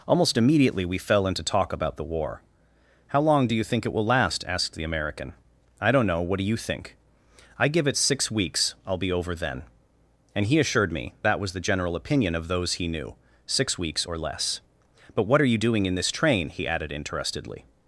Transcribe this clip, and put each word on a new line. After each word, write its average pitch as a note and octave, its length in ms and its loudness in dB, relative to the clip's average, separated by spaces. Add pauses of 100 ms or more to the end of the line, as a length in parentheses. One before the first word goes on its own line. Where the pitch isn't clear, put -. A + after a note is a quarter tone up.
Almost - 300 4
immediately B2 480 4
we F2+ 120 -2
fell G2+ 300 2
into F2+ 160 -4
talk F#2 280 0
about D2+ 260 -4
the D#2+ 60 -8
War. D#2 380 -4 (640)
"How C#3+ 140 2
long D3 260 4
do A2+ 80 0
you A2 80 0
think A2+ 220 -2
it G2+ 80 -2
will G#2+ 120 0
last?" A#2 420 2
asked - 260 -4
the E2 100 -6
American. D#2 500 -6 (460)
"I G#2 120 4
don't B2+ 160 4
know, E2+ 140 0
what F2+ 180 -2
do G2 40 -2
you A2 140 0
think?" - 400 -8 (640)
"I B2 80 4
give D3+ 200 2
it C3+ 100 0
six - 340 0
weeks. G2+ 420 0 (140)
I'll F#2+ 100 -2
be F#2 140 -2
over F2+ 240 -2
then." D2 280 -8 (680)
And G2+ 140 0
he D3+ 120 4
assured G#2+ 320 2
me C#2 300 -8
that G#2 180 2
was F#2 140 -6
the F#2+ 60 -6
general F2+ 360 0
opinion G2+ 380 0
of E2 140 -4
those F2+ 260 -2
he F2 140 -4
knew D#2 280 -6 (300)
six - 320 -2
weeks E2 280 -4
or E2+ 120 -6
less. - 440 -6 (540)
"But A2 100 0
what C3 160 4
are C3 100 4
you A2+ 80 4
doing A2 260 4
in F#2 120 0
this - 160 -2
train?" G#2+ 360 2
he C#2+ 200 -6
added D#2 240 -4
interestedly. C#2 720 -8 (220)